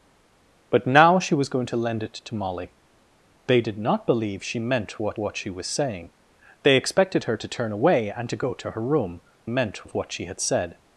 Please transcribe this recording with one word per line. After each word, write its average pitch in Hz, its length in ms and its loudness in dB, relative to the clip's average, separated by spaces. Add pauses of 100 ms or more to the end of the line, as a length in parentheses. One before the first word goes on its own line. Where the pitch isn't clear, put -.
(720)
But - 160 2
now 165 320 8
she 180 160 0
was 139 140 2
going 123 180 -2
to 120 100 -4
lend 113 260 -2
it 110 120 -10
to - 200 -10
Molly. 90 400 -6 (720)
They 123 140 6
did 110 160 -6
not 139 300 -2
believe 107 360 0
she - 160 -6
meant 113 420 -4
what 104 200 -4
what 104 200 -4
she - 140 -8
was 90 180 -8
saying. 107 440 -4 (500)
They 135 140 8
expected 170 480 2
her 113 140 -2
to 107 100 -10
turn 113 240 -6
away 117 380 2
and 120 200 -8
to 120 60 -4
go 117 180 -4
to - 180 -10
her 113 100 -6
room, 117 400 -2 (220)
meant 117 420 -4
of - 120 -20
what 98 180 -4
she 92 140 -8
had 92 140 -12
said. 90 380 -2 (200)